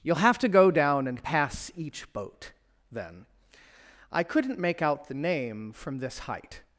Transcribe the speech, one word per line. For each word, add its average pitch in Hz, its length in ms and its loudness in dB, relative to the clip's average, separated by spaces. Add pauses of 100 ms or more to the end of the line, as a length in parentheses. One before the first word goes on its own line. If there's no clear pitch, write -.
"You'll 160 140 0
have 226 220 4
to 254 80 2
go 190 240 8
down 143 360 4
and 123 160 -8
pass - 540 -2
each 160 380 -10
boat, - 380 -10 (400)
then. 90 340 -12 (840)
I 175 120 0
couldn't 262 360 -2
make 175 220 0
out 147 260 0
the 135 60 -10
name 123 580 -4
from 135 280 -10
this 127 200 -8
height." - 420 -12 (160)